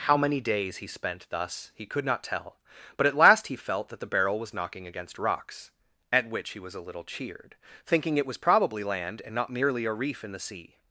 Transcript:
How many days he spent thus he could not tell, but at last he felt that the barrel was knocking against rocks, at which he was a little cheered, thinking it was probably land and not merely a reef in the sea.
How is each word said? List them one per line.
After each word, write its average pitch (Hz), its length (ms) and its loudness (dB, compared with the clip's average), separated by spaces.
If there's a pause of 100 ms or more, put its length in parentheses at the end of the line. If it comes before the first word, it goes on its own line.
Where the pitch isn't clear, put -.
How 147 120 6
many 143 240 2
days 104 360 -2
he 98 100 -10
spent 90 420 -8
thus - 460 -6
he 110 100 -10
could 135 200 -4
not 127 180 0
tell, 85 340 -6 (400)
but 131 80 4
at 143 100 4
last 180 320 8
he 135 80 -6
felt 104 340 -4
that 110 100 -12
the 113 80 -8
barrel 101 320 2
was 113 120 -6
knocking 92 360 -6
against 90 320 -10
rocks, - 500 -2 (420)
at 123 160 2
which 110 240 -6
he 107 80 -10
was 92 140 -10
a 95 80 -8
little 87 220 -10
cheered, - 520 -10 (300)
thinking 156 320 2
it 143 80 2
was 131 140 -6
probably 170 440 4
land 98 400 -2
and 110 120 -10
not 120 160 -2
merely 123 340 2
a 110 80 2
reef 127 300 -4
in 104 80 -8
the 98 80 -8
sea. - 380 -12 (140)